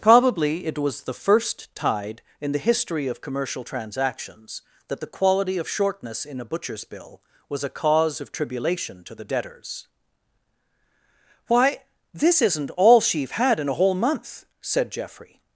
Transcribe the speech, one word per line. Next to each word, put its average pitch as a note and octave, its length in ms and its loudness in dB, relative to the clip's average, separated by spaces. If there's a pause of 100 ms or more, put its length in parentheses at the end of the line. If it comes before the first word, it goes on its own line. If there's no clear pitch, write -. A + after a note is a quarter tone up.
Probably G3+ 640 6
it D3+ 140 -4
was C#3+ 240 -2
the C3 100 -6
first - 640 0
tide A2 480 -4 (160)
in C#3+ 120 -4
the C#3+ 60 -2
history D#3+ 500 0
of B2 140 -6
commercial C3+ 420 -6
transactions A2+ 1000 -6 (240)
that C3+ 120 -6
the - 80 -8
quality F#3+ 500 0
of E3 120 -6
shortness F#3+ 560 -4
in C3+ 160 -10
a A#2+ 40 -10
butcher's A#2+ 380 -8
bill - 380 -16 (260)
was C#3+ 160 -4
a C#3 60 -4
cause D#3 500 2
of C3+ 120 -10
tribulation B2 720 -4
to G2+ 100 -16
the G#2+ 100 -14
debtors. G#2 640 -6 (1600)
"Why, B3 360 2 (300)
this D#4 280 2
isn't D#3 300 0
all A3 280 8
she've C#3+ 320 -2
had A#3 280 0
in C#3+ 100 -2
a C3 60 -2
whole F#3 180 4
month!" A#3 520 -4 (140)
said A#2 320 -2
Geoffrey. - 500 -12 (140)